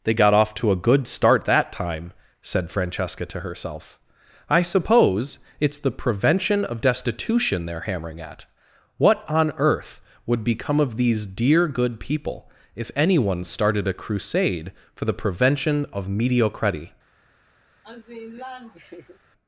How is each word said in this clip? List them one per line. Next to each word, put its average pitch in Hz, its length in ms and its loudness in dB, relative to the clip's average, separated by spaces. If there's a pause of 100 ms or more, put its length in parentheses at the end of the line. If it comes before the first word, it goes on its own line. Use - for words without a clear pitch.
"They 113 100 0
got 104 200 6
off 107 220 4
to 110 160 0
a 92 60 2
good 120 300 2
start 117 380 2
that 127 260 2
time," 85 420 -6 (280)
said 87 300 -4
Francesca 90 560 -4
to 87 140 -10
herself; 85 580 -10 (500)
"I 170 140 4
suppose 170 840 2 (140)
it's 147 180 0
the - 140 0
Prevention 139 760 0
of 113 160 -6
Destitution 123 880 0
they're 82 140 -6
hammering 82 380 -6
at. 78 280 -14 (500)
What 208 320 2
on 156 280 2
earth 135 440 0 (240)
would 117 180 0
become 120 360 0
of 127 180 0
these 113 300 0
dear 131 400 2
good 123 320 -2
people - 500 -6 (240)
if 113 220 -8
anyone 135 480 2
started 104 440 0
a 95 60 -2
crusade 101 800 -2 (240)
for - 100 -6
the 107 80 6
prevention 139 800 2
of 98 160 -4
mediocrity?" 107 840 0 (2500)